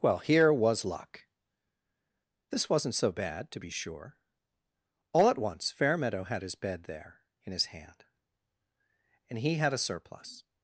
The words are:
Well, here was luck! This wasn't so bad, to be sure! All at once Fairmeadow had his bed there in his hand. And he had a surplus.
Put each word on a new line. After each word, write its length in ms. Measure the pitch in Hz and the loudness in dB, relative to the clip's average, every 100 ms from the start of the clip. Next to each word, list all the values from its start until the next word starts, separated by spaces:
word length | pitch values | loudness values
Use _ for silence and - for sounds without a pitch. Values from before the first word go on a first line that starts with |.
Well, 160 | 123 92 | 4 2
here 340 | - 160 160 | 4 6 6
was 320 | 143 110 110 | 6 4 2
luck! 440 | 95 82 - - _ _ _ _ _ _ _ _ _ _ _ _ _ | -2 -6 -12 -20 _ _ _ _ _ _ _ _ _ _ _ _ _
This 180 | 269 - | -4 0
wasn't 280 | 160 - | 0 0
so 160 | - 113 | 0 0
bad, 400 | 87 92 80 120 | 0 -6 -6 -10
to 80 | - | -12
be 120 | 85 | -10
sure! 480 | - 85 76 131 _ _ _ _ _ _ _ _ _ _ | -10 -10 -12 -14 _ _ _ _ _ _ _ _ _ _
All 160 | 160 220 | 4 6
at 100 | 139 | 4
once 340 | 107 82 - | -4 -4 -8
Fairmeadow 520 | - 139 170 123 98 | 0 0 2 -2 -4
had 180 | 92 104 | -6 -6
his 140 | 92 - | -6 -6
bed 280 | 101 90 | -6 -6
there 420 | 82 78 85 - _ _ | -10 -14 -14 -20 _ _
in 80 | - | -12
his 140 | 90 - | -6 -6
hand. 400 | 82 78 _ - _ _ _ _ _ _ _ _ _ _ _ _ | -8 -20 _ -20 _ _ _ _ _ _ _ _ _ _ _ _
And 120 | 117 | -4
he 160 | 147 160 | -2 2
had 180 | 151 | 0
a 40 | 135 | 2
surplus. 680 | - 87 _ - - - _ _ | 0 -4 _ -20 -18 -20 _ _